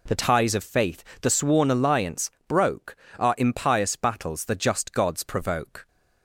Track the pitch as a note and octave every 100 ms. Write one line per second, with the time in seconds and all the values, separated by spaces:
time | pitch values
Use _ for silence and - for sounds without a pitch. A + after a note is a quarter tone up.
0 | - G#2 - A#2+ A#2 G#2 - B2+ G2+ E2+
1 | - - B2+ - C#3+ D#3 C#3 B2 C#3 C#3+
2 | F2+ - - _ _ D#3+ E3+ C#2 - -
3 | - - A#2+ - B2 - C#3+ A#2 G2+ -
4 | A#2+ G#2+ E2 D#2 - G2+ - F2+ - -
5 | F#2+ D#2+ - F#2+ G2 E2+ - - - _
6 | _ _